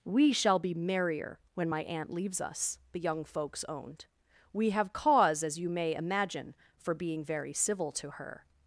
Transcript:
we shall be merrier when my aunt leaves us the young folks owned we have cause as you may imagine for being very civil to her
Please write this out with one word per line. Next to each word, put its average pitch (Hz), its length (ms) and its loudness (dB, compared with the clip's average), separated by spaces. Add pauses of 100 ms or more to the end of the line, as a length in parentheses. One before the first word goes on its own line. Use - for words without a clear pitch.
we 262 280 6
shall 196 260 4
be 175 140 -2
merrier 170 640 -2 (160)
when 170 140 0
my 160 160 0
aunt 160 280 -6
leaves 185 300 -4
us - 380 -6 (140)
the 180 60 -6
young 160 260 -2
folks - 420 -6
owned 147 380 -10 (460)
we 214 200 2
have 202 200 0
cause 180 520 6
as 156 160 -4
you 175 100 -2
may 170 240 0
imagine 165 600 -2 (240)
for 170 160 -4
being 160 300 -4
very 147 300 -4
civil 185 380 0
to - 200 -8
her - 340 -12 (200)